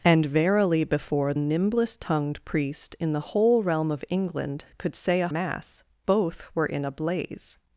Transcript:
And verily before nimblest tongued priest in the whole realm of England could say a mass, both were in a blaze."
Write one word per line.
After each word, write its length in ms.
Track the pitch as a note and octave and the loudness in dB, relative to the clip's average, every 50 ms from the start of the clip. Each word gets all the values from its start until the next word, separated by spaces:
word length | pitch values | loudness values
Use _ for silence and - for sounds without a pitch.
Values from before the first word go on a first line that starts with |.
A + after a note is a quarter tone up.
| - | 6
And 220 | F3 E3 D#3+ D#3 | 6 6 6 4
verily 580 | C#3+ C#3 D#3 D#3+ F#3 G3+ G#3 G3+ F3+ E3 D#3+ D#3+ | 4 2 2 4 4 4 4 4 4 2 2 2
before 500 | - D#3+ D3 - - D3+ C#3+ C#3 C#3+ C#3+ | 0 0 -2 -2 -2 -2 0 0 0 0
nimblest 640 | D3 D3 D3 D#3 E3 F#3+ G#3 A3+ A#3 A#3 A#3 - - | 0 0 0 2 2 2 2 2 0 0 -2 -4 -12
tongued 420 | - - D#3+ D3+ D3 D3 D3 - _ | -4 -2 0 0 0 -2 -6 -8 _
priest 520 | - - D#3 C#3+ C#3 C#3+ - - - - _ | -4 -2 -2 -2 -2 -6 -10 -14 -16 -8 _
in 140 | E3+ D#3+ | -2 -2
the 200 | D3+ D3 D3 - | -2 -2 -4 -2
whole 300 | - G#3 G#3+ A#3 A#3+ A#3 | 0 2 4 4 4 4
realm 280 | G#3 F3+ E3 D#3+ D#3+ D#3 | 2 2 0 0 0 0
of 140 | D3+ C#3 - _ | -2 -4 -4 _
England 560 | F3 F#3+ F#3+ F3 - C#3 C#3 C#3 C#3 D3 - - - - | -2 -2 -2 -2 -4 -4 -4 -4 -6 -8 -10 -16 -18 -6
could 160 | - E3 - | -6 -6 -6
say 260 | - - F#3+ F3+ F#3 | -2 -2 0 0 2
a 80 | F3 F3 D3 | 0 0 -2
mass, 500 | D#3+ F#3 D#3+ - - - - - - _ _ _ _ _ | -4 -4 -4 -6 -8 -10 -14 -20 -20 _ _ _ _ _
both 440 | - G3 A3 F#3+ E3 - - - - - | 0 2 2 2 -2 -4 -8 -18 -6 -2
were 120 | E3 D#3 | -2 -2
in 180 | - - C#3+ C#3+ | 0 -2 -4 -4
a 60 | C#3 | -4
blaze." 680 | C#3 - D#3 E3 F#3 F3 - - - - - - - _ _ _ _ | -4 -4 -4 -2 -2 -4 -6 -8 -10 -14 -12 -14 -16 _ _ _ _